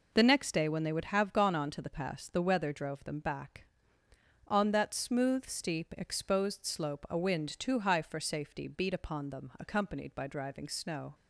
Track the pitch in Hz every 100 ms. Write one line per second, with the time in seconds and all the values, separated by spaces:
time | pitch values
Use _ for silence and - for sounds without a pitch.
0 | _ - 233 277 - 170 156 156 160 160
1 | - 202 202 214 202 165 143 160 143 -
2 | 135 - - 180 175 185 151 147 143 139
3 | - 147 156 139 139 - - _ _ _
4 | _ _ _ _ - 208 208 208 208 -
5 | - 240 254 262 - - - 165 165 -
6 | - - - 196 196 - - - 151 143
7 | - 170 190 170 151 - - 262 202 175
8 | 156 156 - 156 143 - 139 143 185 180
9 | - 151 143 139 135 - - 208 202 143
10 | 139 - 135 147 135 - 147 - - 151
11 | 135 143